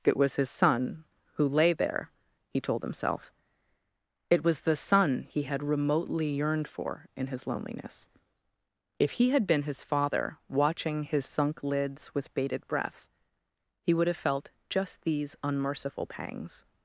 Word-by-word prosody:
It - - +5
was 140 0 +4
his 135 -2 +1
son 155 0 +2 0.3
who 150 - +4
lay 155 +5 +6
there, - - -2 0.4
he - - 0
told - - -1
himself, - - -3 1.0
it 170 -2 +5
was 165 -4 +3
the 160 -1 +2
son 195 -7 +3
he 150 - -1
had 140 0 -3
remotely 150 +2 +1
yearned 150 +1 0
for - - -7
in 130 0 -2
his 130 -1 -7
loneliness; - - -7 0.9
if 145 - +3
he 245 +1 +4
had 280 -6 +4
been 155 -5 +4
his 145 -2 -5
father 145 +1 0
watching 150 +2 +1
his 145 -2 0
sunk 145 +2 -1
lids 140 0 -2
with 140 - -4
bated 135 0 -2
breath, - - -3 0.8
he 170 - +4
would 170 +1 +3
have 175 - +1
felt 140 +1 -1 0.2
just 190 0 -2
these 150 -3 -1
unmerciful 140 0 -2
pangs. - - -9
145 Hz, 155 wpm, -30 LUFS, 140-160 Hz, 1.0 s, lay